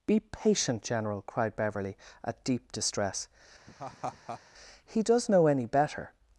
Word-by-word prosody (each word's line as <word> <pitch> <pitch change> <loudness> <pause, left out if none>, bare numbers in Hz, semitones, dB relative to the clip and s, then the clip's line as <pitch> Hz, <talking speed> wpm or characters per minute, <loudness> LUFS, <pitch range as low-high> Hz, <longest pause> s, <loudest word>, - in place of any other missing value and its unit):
"Be 215 - +5
patient, 205 - +1
general," 110 -4 -2
cried 110 0 -3
Beverly 100 -2 -3 0.3
at 115 0 -7
deep 125 -2 -2
distress. - - -1 1.6
"He 220 0 0
does 235 +2 +4
know 180 -6 +8
any 135 -4 +3
better. 140 +6 0
125 Hz, 120 wpm, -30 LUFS, -, 1.6 s, know